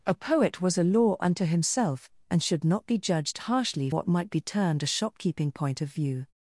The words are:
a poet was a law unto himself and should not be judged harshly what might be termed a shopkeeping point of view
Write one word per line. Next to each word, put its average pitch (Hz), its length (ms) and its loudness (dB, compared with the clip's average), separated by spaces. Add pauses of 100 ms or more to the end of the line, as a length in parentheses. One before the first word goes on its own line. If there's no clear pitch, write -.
a 190 60 2
poet 269 480 0
was 180 160 2
a 180 60 2
law 208 360 4
unto 180 260 0
himself 165 640 0 (200)
and 170 120 2
should 160 220 -2
not 170 220 0
be 233 120 0
judged 165 420 -2
harshly 226 520 -2
what - 160 -2
might 175 220 0
be 165 100 0
termed 175 420 0
a 147 40 -4
shopkeeping 156 640 -2
point 139 300 -4
of 143 100 -6
view 135 360 -4 (180)